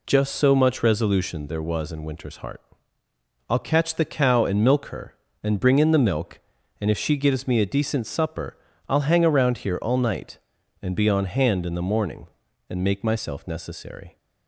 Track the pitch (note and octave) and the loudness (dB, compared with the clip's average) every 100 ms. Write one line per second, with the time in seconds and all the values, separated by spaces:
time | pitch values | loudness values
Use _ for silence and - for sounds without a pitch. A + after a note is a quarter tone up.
0 | - C#3 C#3 - C#3 C#3 C3 - A#2 G#2 | 2 2 2 2 2 4 2 2 0 2
1 | G#2+ G2 - D#2 D2 D#2+ D#2+ E2 D#2 D#2+ | 2 2 0 -6 -6 -6 -4 -4 -4 -8
2 | D#2 D2+ D#2 - A#1 G1+ _ _ _ _ | -8 -8 -12 -12 -12 -12 _ _ _ _
3 | _ _ _ _ _ B2 - D#3+ E3 - | _ _ _ _ _ -4 2 0 0 -2
4 | D#3 - C3+ B2 E2+ G2+ A#2 C#3+ - B1 | -4 0 2 4 2 2 4 2 -2 -12
5 | A1+ _ _ _ G#2+ G#2 B2+ C3+ D#3 D#3+ | -12 _ _ _ -2 2 4 4 4 4
6 | A2+ D#2 E2 - _ _ _ _ G#2 G#2 | 4 0 -6 -14 _ _ _ _ 0 0
7 | - D3 C#3 C3 - A#2+ G2+ C#3 C#3+ C3+ | 0 0 2 0 0 0 2 0 0 -4
8 | A2 - D#3+ - C#2 _ _ _ - C#3+ | -4 -4 -4 -4 -10 _ _ _ -2 -2
9 | C#3 F3 E3+ D3 B2+ A#2+ G2+ F2 G#2+ B2+ | 2 4 4 4 2 0 -2 -2 0 0
10 | A#2+ E2 - - _ _ _ _ F#2 F#2 | 0 -2 -8 -20 _ _ _ _ -6 0
11 | G#2+ G2 F#2+ B2 C3 F#2 F2 E2+ F2+ A2 | 2 2 0 0 0 0 -2 -2 -2 -2
12 | F#2 G#1 - _ _ _ _ F#2 F#2+ G2+ | -2 -8 -16 _ _ _ _ -2 -2 0
13 | A2 A2 - C#2+ - D#2+ - F2 - - | -2 -2 -4 -8 -6 -8 -8 -12 -14 -14
14 | E2+ _ _ _ | -16 _ _ _